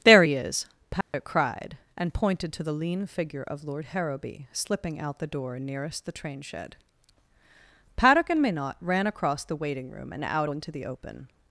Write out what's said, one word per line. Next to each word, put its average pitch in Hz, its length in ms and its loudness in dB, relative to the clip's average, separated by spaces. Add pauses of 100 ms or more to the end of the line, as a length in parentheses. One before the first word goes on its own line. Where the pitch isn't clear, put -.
"There 214 200 12
he 151 120 6
is!" - 320 -4 (260)
Paddock - 340 -4
cried, - 520 0 (200)
and 175 160 -2
pointed 185 400 0
to - 100 -8
the 156 80 -2
lean 170 340 -2
figure 151 380 -6
of 147 220 -10
Lord 147 220 -6
Harrowby 147 640 -6
slipping 175 440 -4
out 147 220 -6
the 156 80 -6
door 127 320 -6
nearest 139 460 -8
the 165 80 -8
train 139 280 -10
shed. - 360 -12 (1200)
Paddock 285 320 6
and 320 120 2
Minot 160 380 0
ran 185 280 0
across 147 360 -2
the 160 140 -4
waiting 135 340 -6
room - 220 -12
and 147 100 -6
out 151 260 0
into 147 240 -6
the 151 140 -10
open. 120 440 -10 (220)